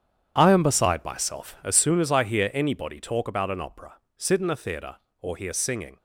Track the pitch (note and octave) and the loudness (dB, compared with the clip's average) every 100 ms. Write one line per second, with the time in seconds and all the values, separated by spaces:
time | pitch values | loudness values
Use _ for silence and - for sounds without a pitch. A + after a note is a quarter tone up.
0 | _ _ _ - E3+ F#3+ D3 - G2+ E2 | _ _ _ 6 8 8 4 4 2 2
1 | - B1+ - C#2 - - G2+ - D3 F3 | -4 -8 -8 -8 -14 -10 0 2 2 0
2 | D3+ C#3 G#2+ A2 G2+ C3+ D3 A2 D#2 D2 | 2 0 2 0 0 0 -2 -4 -8 -10
3 | - A#2 A#2 G2+ F#2+ F#2 C#2+ - - - | -6 -4 -4 -4 -4 -4 -8 -12 -20 -20
4 | _ _ - F#3 F#3 C#3+ - D#2 C#2 - | _ _ 0 0 0 -4 -6 -8 -10 -16
5 | _ _ F2+ E2+ F#2 - - A#2+ C#2+ - | _ _ -8 -6 -6 -4 -4 -4 -8 -14